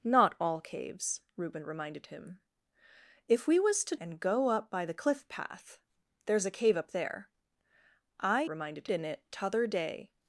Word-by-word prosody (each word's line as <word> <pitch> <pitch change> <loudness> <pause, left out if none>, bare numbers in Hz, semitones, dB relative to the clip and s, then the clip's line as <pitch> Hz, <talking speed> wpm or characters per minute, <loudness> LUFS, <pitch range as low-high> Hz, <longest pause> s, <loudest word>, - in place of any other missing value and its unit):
"Not 245 +1 +7
all 165 -1 0
caves," 190 +3 -4
Reuben 165 -3 -7
reminded 155 -1 -8
him. 185 -5 -15 0.9
"If 235 +4 +4
we 330 +3 +7
was 410 0 +4
to 345 - -2
and 165 - -10
go 235 +8 +3
up 220 -1 +1
by 180 -2 -2
the 165 -1 -5
cliff 285 - 0
path. - - -10 0.4
There's 215 -2 +3
a 195 - -1
cave 220 0 +4
up 160 - -4
there. - - -4 0.9
I - - +3
reminded 155 -1 -8
in 165 -3 0
it 155 - -6
t'other 225 +4 0
day. 185 -7 -3
195 Hz, 165 wpm, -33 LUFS, 165-240 Hz, 0.9 s, Not